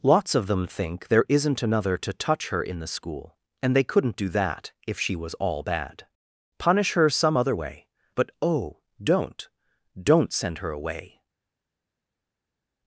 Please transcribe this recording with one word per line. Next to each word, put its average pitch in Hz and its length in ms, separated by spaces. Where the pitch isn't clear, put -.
Lots 165 300
of 101 140
them 92 180
think 85 440
there 113 200
isn't 143 320
another 107 340
to 98 160
touch - 380
her 90 140
in 90 160
the 80 80
school, - 500
and 127 140
they 131 80
couldn't 131 320
do 98 140
that 92 420
if 107 120
she - 160
was 82 200
all 82 260
bad. 80 440
Punish 190 360
her 160 140
some 151 300
other 123 200
way, 76 340
but - 160
oh, 127 380
don't, 123 460
don't 139 360
send 85 240
her 85 140
away! 78 500